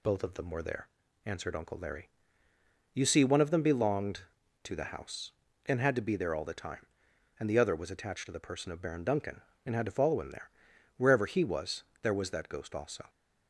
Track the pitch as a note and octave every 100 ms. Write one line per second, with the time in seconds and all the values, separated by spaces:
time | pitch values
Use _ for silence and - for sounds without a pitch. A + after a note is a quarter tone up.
0 | A2 G2 F#2+ F#2 F2 E2 E2 - - _
1 | _ _ G#2 G2 F2+ E2 E2 D#2+ E2+ D2
2 | - _ _ _ _ _ _ _ _ C3
3 | C3+ D#3 C3 C#3+ D3 E3 D3+ C3 G#2+ G2
4 | G2+ F#2+ - _ _ _ - E2 D2+ -
5 | - - - _ _ _ - B2+ C#3 B2
6 | G#2+ G2+ F2 D#2 D#2 D#2+ E2+ - - _
7 | _ _ _ _ A2 A2+ A2 D#2+ F2 F#2+
8 | G#2 F2+ - E2+ - F2+ - E2+ F#2 E2+
9 | F2 C#3 - - _ _ - A#2 A2 -
10 | D3 C3+ C2+ - - _ _ _ _ -
11 | B2+ B2+ G2+ F#3+ D3 D2+ - - _ _
12 | A2+ G2 F#2 E2+ - D2 - - D2 -
13 | - _ _ _